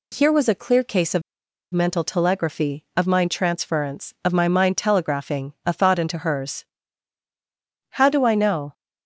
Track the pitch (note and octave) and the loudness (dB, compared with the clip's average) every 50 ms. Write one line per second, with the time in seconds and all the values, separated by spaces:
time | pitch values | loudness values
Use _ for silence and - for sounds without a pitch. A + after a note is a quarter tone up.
0 | _ _ - - C#4+ D4+ D4+ D4+ B3+ - G3 _ - - B3 B3+ B3 - - F#3+ | _ _ -2 2 2 4 4 4 2 2 0 _ 0 2 2 2 2 2 -2 -2
1 | E3+ - - E3+ - _ _ _ _ _ _ _ _ _ F3+ F3 F3 F3 - F3 | -2 0 -2 -4 -4 _ _ _ _ _ _ _ _ _ -2 0 0 0 0 -2
2 | D#3+ - - F#3 E3+ F3 F#3+ F#3 - D#3 - - D#3 D3 C#3 D3+ _ _ _ - | -4 -2 -2 0 2 2 0 0 -2 -4 -2 -2 -2 -2 -2 -6 _ _ _ -2
3 | E3+ F#3 F#3 F#3 F3+ F3 - - F#3+ F3 F3 - - - E3 D3+ D3 C#3 C#3 - | 0 2 2 2 0 0 -2 -2 -2 -2 -2 -4 -4 -4 -2 -2 -2 -4 -6 -10
4 | - - _ _ - E3+ F3 F3 F3 F3 F3+ F#3 F#3+ F#3 F#3 - - G#3+ G#3 F#3+ | -14 -18 _ _ -10 -2 0 0 2 2 2 2 0 0 0 -2 0 0 0 0
5 | E3 - C#3+ C#3+ - - D3+ C#3 C3+ C#3 - _ _ F3 E3+ - F#3+ F#3 F#3 F3 | 0 -2 -4 -4 -4 -6 -6 -6 -6 -10 -14 _ _ -6 -2 0 2 2 2 0
6 | D#3+ D#3+ - D#3+ C#3+ E3+ D3 C#3 C3+ C3+ - - - _ _ _ _ _ _ _ | -2 -4 -4 -4 -4 -4 -4 -4 -6 -8 -12 -14 -16 _ _ _ _ _ _ _
7 | _ _ _ _ _ _ _ _ _ _ _ _ _ _ _ _ _ _ - - | _ _ _ _ _ _ _ _ _ _ _ _ _ _ _ _ _ _ 0 2
8 | C4 C#4 C#4+ C#4+ C4 A#3 A3 G#3 G#3 G#3 F#3 D3+ C#3+ C#3+ - _ _ _ _ _ | 4 4 4 4 2 2 2 2 2 2 0 -2 -4 -8 -12 _ _ _ _ _
9 | _ | _